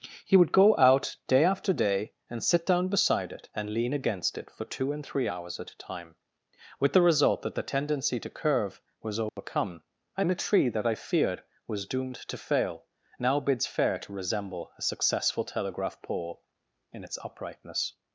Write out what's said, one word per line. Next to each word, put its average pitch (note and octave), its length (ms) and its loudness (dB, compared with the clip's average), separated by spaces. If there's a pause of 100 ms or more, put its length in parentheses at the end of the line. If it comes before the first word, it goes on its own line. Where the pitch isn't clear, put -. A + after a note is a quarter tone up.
(240)
He - 100 4
would F3+ 160 8
go G3 260 6
out C3+ 400 4 (100)
day C3 160 6
after F#3 300 2
day G#2 400 0 (140)
and A#2 140 -4
sit - 220 2
down F3+ 240 2
beside A2 440 0
it - 220 -12
and G#2+ 200 -4
lean A#2+ 180 0
against B2 460 -2
it - 120 -12
for - 140 -8
two C3+ 280 -4
and D3 120 -6
three C3 240 -2
hours F2 340 -6
at F2+ 120 -8
a - 60 -20
time, E2+ 380 -10 (640)
with C#3 140 2
the F3+ 80 6
result C#3+ 400 4
that G#2+ 140 -4
the A#2 60 0
tendency C#3 580 -2
to - 100 -8
curve A#2+ 520 -2 (200)
was G#2+ 180 -4
overcome, G#2+ 600 -4 (340)
and F#3+ 140 0
a F3+ 60 0
tree E3 340 2
that G#2+ 160 -2
I A2+ 100 2
feared A2+ 480 0 (240)
was G2+ 180 -4
doomed C3 300 -4
to - 220 -10
fail G2+ 460 -2 (340)
now C3 220 2
bids C3 260 -2
fair A2 320 0
to - 140 -12
resemble F#2+ 640 -6
a - 40 -10
successful - 640 -2
telegraph F#2+ 560 -4
pole E2+ 400 -6 (500)
in G#2 100 -10
its - 220 -10
uprightness. - 720 -8 (180)